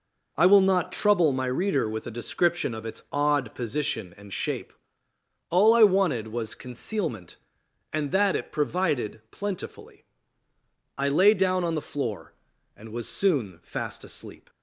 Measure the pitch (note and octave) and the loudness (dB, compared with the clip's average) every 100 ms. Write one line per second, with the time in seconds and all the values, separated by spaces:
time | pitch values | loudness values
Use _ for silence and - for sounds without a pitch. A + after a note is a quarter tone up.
0 | _ _ _ - F3+ G3+ F#3+ F#3 - - | _ _ _ 2 6 6 6 2 0 -2
1 | G#3 F#3+ D#3+ C3 B2+ C3 G3+ C#3+ A2 A2 | 0 4 2 2 -2 0 0 0 0 -4
2 | A#2+ A#2 - - F3 F3 C3 A2 B2 - | -6 -6 -6 2 2 2 -4 -4 -6 -8
3 | - C#3+ D3 D3 B2 - A#2 C3+ C#3+ A#2 | -6 0 2 2 -2 -6 -4 -2 -2 -4
4 | F#2 F2+ G2+ - - B2+ F#2 _ _ _ | -8 -14 -10 -6 -4 -4 -8 _ _ _
5 | _ _ _ _ _ F3 G#3+ A#3 G#3 F#3+ | _ _ _ _ _ 2 4 6 6 6
6 | F#3 A#2+ A2 A#2 A2 - B2+ A#2+ - G#3+ | 2 -2 -4 -4 -4 -6 -8 -4 -2 -2
7 | E3+ G#2+ F2 - _ _ _ _ _ D#3 | -2 -4 -10 -20 _ _ _ _ _ -4
8 | D3 F#3 G3+ D3 - - C3 D#3+ F#3 B2+ | 0 0 2 0 -4 -2 0 2 0 0
9 | G#2+ - _ - G3+ F#3+ G#2 - D2+ - | -2 -6 _ -6 -4 -4 -6 -10 -16 -20
10 | _ _ _ _ _ _ _ _ _ - | _ _ _ _ _ _ _ _ _ -4
11 | C#3 D3 G3+ F#3+ F#3 F#3 F3 D#3+ - D3 | 0 4 4 4 2 0 0 -2 -4 -4
12 | B2 F#2 D#2+ _ _ _ _ - A2 A2+ | -2 -4 -12 _ _ _ _ -14 -8 -4
13 | A#2 - G3 D3+ G2+ F2 - C3+ A2+ - | -4 0 2 2 -2 -14 -10 -6 -6 -8
14 | G2+ - A2 E2+ _ _ | -6 -6 -6 -14 _ _